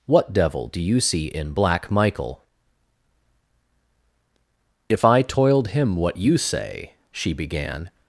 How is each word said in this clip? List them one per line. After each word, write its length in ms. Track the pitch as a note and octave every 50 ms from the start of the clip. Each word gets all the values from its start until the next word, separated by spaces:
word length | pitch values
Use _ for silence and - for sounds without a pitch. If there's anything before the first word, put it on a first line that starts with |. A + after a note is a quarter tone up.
| _
What 280 | - C3+ E3+ - - G2+
devil 340 | G2+ E2+ D#2 C#2+ C#2 A#1
do 140 | A#1 - F2
you 180 | E2+ F#2 A#2 B2+
see 280 | - - - E2 D#2
in 260 | - - D#2 D2 D2+ D2
Black 360 | F#2+ G2+ F2+ E2+ E2+ - -
Michael?" 520 | G2+ G2+ G#2+ G#2 - - C#2 A#1+ C2 _ _ _ _ _ _ _ _ _ _ _ _ _ _ _ _ _ _ _ _ _ _ _ _ _ _ _ _ _ _ _ _ _ _ _ _ _ _ _ _ _ _ _ _ _ _ _ _ _ _ _
"If 160 | A2+ - -
I 180 | A2+ A#2+ C3
toiled 460 | C3+ - - C#3 C3+ C3+ C#3 C#3 B2+ G2+
him 280 | G#2 D3 C#3+ A2 F#2
what 200 | E2+ E2+ E2+ -
you 220 | F2 F#2+ C3 E3+ C#3
say" 560 | - - - - - G2+ F#2+ F2+ F2+ - _ _ _ _
she 200 | _ - - G2+
began. 580 | G2 D2 D#2+ - E2 D2+ C#2+ C#2 C2+ C#2+ E2+ F2 _ _ _